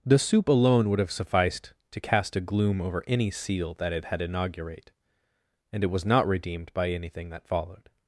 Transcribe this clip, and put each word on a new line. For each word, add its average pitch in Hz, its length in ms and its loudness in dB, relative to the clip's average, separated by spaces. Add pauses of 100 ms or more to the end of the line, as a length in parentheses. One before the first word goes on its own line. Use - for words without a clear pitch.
The 131 120 8
soup 214 320 4
alone 123 400 6
would 101 100 2
have 98 120 0
sufficed - 600 0 (180)
to - 80 -12
cast - 360 -2
a 98 60 0
gloom 101 400 0
over 90 240 -4
any 120 240 -2
seal 87 460 -6
that 87 180 -4
it 98 120 -6
had 85 160 -6
inaugurate, 85 720 -6 (800)
and 104 100 -2
it 101 40 2
was 90 180 -2
not 120 220 4
redeemed 85 460 -4
by 90 160 -2
anything 85 420 -8
that 82 160 -16
followed. 87 420 -8 (180)